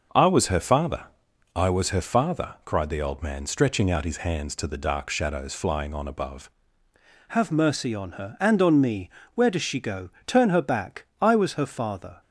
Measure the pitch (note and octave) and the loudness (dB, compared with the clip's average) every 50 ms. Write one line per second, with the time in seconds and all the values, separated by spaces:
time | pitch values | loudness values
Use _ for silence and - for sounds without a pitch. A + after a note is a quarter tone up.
0 | _ _ _ - D#3 F3+ F#3+ C3+ - - F#2+ E2+ - - B2+ C#3+ E3+ E3 - - | _ _ _ 4 6 6 6 4 4 4 0 -2 2 4 2 2 2 -2 -4 -6
1 | - - _ _ _ _ _ _ _ _ _ - F#2 F#2 F2+ F#2 F#2 - G2 F#2 | -8 -18 _ _ _ _ _ _ _ _ _ 0 0 2 2 0 -2 0 -2 -2
2 | - - - A#2+ C#3 F3 E3+ - B1 - - _ _ - - E2+ D2+ D2+ D#2+ D2+ | -2 2 0 2 2 2 -4 -6 -8 -10 -10 _ _ -4 -2 -2 -2 -2 -4 -4
3 | D2 C#2+ C#2 C#2 D2+ D2 C#2 C#2 C#2+ - - - C#3+ C3 - - G#2 F#2 F2+ - | -4 -4 -6 -6 -8 -8 -8 -8 -8 -8 -2 0 0 0 2 0 0 2 0 0
4 | - E2 D2 - - F2 E2 D2+ D2 C#2+ - - - D2 D2 D2 C#2 D2+ D2 C#2+ | -2 -4 -6 -4 -4 -4 -4 -2 -4 -8 -8 -8 -8 -8 -8 -4 -4 -4 -4 -4
5 | - - - - D#2+ D2 D2 C#2 C2+ - - - - F#2 D#2 D2+ D2 D2 D2+ D2 | -6 -6 -6 -4 -4 -4 -4 -6 -10 -10 -10 -4 -2 -2 -2 -2 -4 -6 -8 -8
6 | C#2+ C#2+ C2 - C#2 C2 C2+ C2+ - - _ _ _ _ _ _ _ _ _ _ | -8 -8 -8 -8 -8 -8 -10 -16 -18 -20 _ _ _ _ _ _ _ _ _ _
7 | _ _ _ _ _ _ - A3+ A3 - E3 D3+ D#3 D#3 C#3+ - - B2+ A2 G2+ | _ _ _ _ _ _ -2 -2 0 2 2 2 2 2 2 0 -4 -4 -4 -4
8 | G2 F2+ - - G2+ G2 - _ F3+ G#3+ A3 F#3+ F#3 F3 D#3 C#3+ C3+ B2 A2 G2 | -8 -10 -10 -10 -12 -12 -6 _ 2 2 4 6 6 6 6 6 6 4 0 -4
9 | F2+ - - - - _ _ - A#3+ A#3+ F3 - - - - C3 - A#2 G2 F#2+ | -6 -10 -16 -20 -20 _ _ 2 2 2 2 0 -4 -4 -6 -4 -4 -4 -6 -6
10 | F#2 F2+ _ _ _ - - B3 B3 G#3 E3+ F3 D3+ - C3 G#2+ F2+ - _ - | -8 -12 _ _ _ 2 4 4 4 6 4 2 2 0 -2 -2 -2 -8 _ -20
11 | - _ _ _ - G#3+ A#3 A3 G3 E3 - - C#3+ - - - A#2 A2 G2+ F#2 | -20 _ _ _ 2 4 4 4 2 0 0 -4 -4 -4 -4 -6 -4 -4 -6 -8
12 | - F#2 F#2 - _ _ | -10 -16 -18 -20 _ _